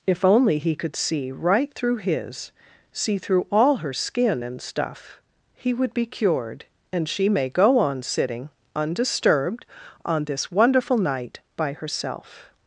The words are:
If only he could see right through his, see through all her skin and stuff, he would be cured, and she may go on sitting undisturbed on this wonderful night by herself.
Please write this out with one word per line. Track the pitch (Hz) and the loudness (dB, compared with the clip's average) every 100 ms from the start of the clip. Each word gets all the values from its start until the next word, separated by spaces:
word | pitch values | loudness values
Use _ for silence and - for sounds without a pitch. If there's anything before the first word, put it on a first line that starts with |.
| - | 0
If | 180 | 2
only | 185 220 247 151 | 4 6 4 2
he | 151 | 0
could | 156 160 - | -2 -4 -6
see | - 156 131 | -4 -4 -4
right | 135 165 208 285 | -2 0 2 0
through | - 240 240 | -4 -2 -2
his, | 185 147 104 - - _ - _ _ | -2 -2 -4 -12 -16 _ -20 _ _
see | - - 202 | -8 -4 -4
through | - 185 180 | 0 0 2
all | 208 269 247 | 4 4 2
her | 147 | -4
skin | 127 - - 240 139 | -6 -6 0 2 0
and | 120 127 | -4 -8
stuff, | - - 127 139 - - _ _ _ _ | -6 -4 -4 -6 -20 -20 _ _ _ _
he | 254 | -4
would | 240 254 | 0 -2
be | - 233 | -2 -4
cured, | - 208 147 113 135 - _ _ | 0 0 0 -4 -10 -16 _ _
and | 180 156 | -4 -2
she | - 196 | 0 2
may | 185 131 | 2 0
go | 175 208 269 | 4 4 6
on | 151 135 | 2 0
sitting | 123 - 127 120 143 _ _ 156 | -4 -2 -2 -2 -10 _ _ -4
undisturbed | 156 175 254 - 202 147 147 233 - - - - - | -2 -2 -2 2 4 4 0 -6 -14 -20 -20 -10 -4
on | 160 | -2
this | 151 139 - | -2 -6 -2
wonderful | 180 240 254 - 240 | 2 4 4 2 0
night | 170 131 123 - _ - | 2 -2 -8 -14 _ -4
by | 151 | -4
herself. | 143 156 - 139 - - - - _ | -4 -8 -6 -6 -8 -12 -20 -20 _